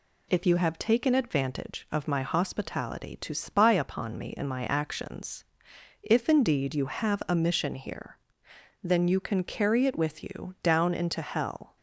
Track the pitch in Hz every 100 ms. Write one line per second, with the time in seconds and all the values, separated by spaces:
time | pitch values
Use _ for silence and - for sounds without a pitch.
0 | _ _ _ 175 180 170 170 - - 240
1 | 262 254 254 143 135 - - - - 156
2 | 151 139 135 165 190 - - - 120 -
3 | - - - 147 - - 226 196 131 -
4 | 113 101 - - 139 127 127 143 143 -
5 | - - - - _ _ - - - _
6 | - 247 - 311 214 143 135 147 139 -
7 | 214 202 - 175 165 175 139 131 - -
8 | - - _ _ _ - - _ 170 175
9 | 175 190 - 190 180 - 208 233 269 -
10 | 160 - - - 180 - 170 160 175 175
11 | 175 - 151 160 127 - - _